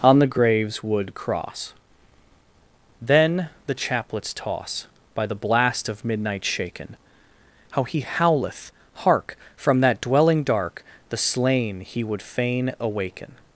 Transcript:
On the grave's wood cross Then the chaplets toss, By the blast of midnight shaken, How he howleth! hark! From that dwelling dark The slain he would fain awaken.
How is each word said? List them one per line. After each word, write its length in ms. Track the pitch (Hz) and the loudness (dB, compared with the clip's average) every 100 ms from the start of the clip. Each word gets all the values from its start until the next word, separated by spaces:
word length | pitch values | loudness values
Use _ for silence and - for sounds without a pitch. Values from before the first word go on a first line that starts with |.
On 140 | 127 139 | 8 6
the 100 | 139 | 6
grave's 540 | 123 117 110 107 - | 4 4 2 0 -6
wood 300 | 110 104 95 | -2 -2 -2
cross 640 | - - 90 - - - - _ _ _ _ _ _ _ _ _ _ _ _ | -8 -6 -4 -6 -12 -14 -16 _ _ _ _ _ _ _ _ _ _ _ _
Then 500 | 120 151 160 175 165 - - | 4 4 4 0 -4 -10 -6
the 80 | |
chaplets 580 | 127 - 123 - 107 - | -6 -2 -4 -4 -8 -8
toss, 540 | - 107 90 - - - _ _ | -8 -6 -6 -6 -12 -14 _ _
By 140 | - 107 | -6 -4
the 80 | |
blast 520 | 101 104 117 123 - - | -4 2 2 2 0 -8
of 160 | 104 | -6
midnight 400 | 117 107 107 98 | -4 -4 -4 -4
shaken, 520 | - - 90 - 76 - _ _ _ _ _ _ _ | -6 -4 -6 -8 -16 -16 _ _ _ _ _ _ _
How 120 | - | -4
he 200 | 127 156 | -2 -4
howleth! 680 | 120 - 170 151 92 - - _ _ | -4 0 2 2 -2 -8 -18 _ _
hark! 440 | - 190 131 - - - | -2 2 2 0 -18 -20
From 260 | - - 131 | -2 2 4
that 200 | 131 113 | 4 2
dwelling 400 | 120 135 160 160 | 0 4 4 4
dark 420 | 139 107 87 - - - _ | 2 0 -2 -8 -20 -20 _
The 60 | 113 | -4
slain 640 | - 127 127 131 113 92 | -2 0 2 2 0 -6
he 220 | 90 120 | -8 -6
would 200 | 110 104 | -4 -4
fain 500 | - - 123 123 127 - | -4 -4 -2 0 -4 -4
awaken. 560 | 113 104 92 - - - _ | -4 -4 -6 -8 -18 -18 _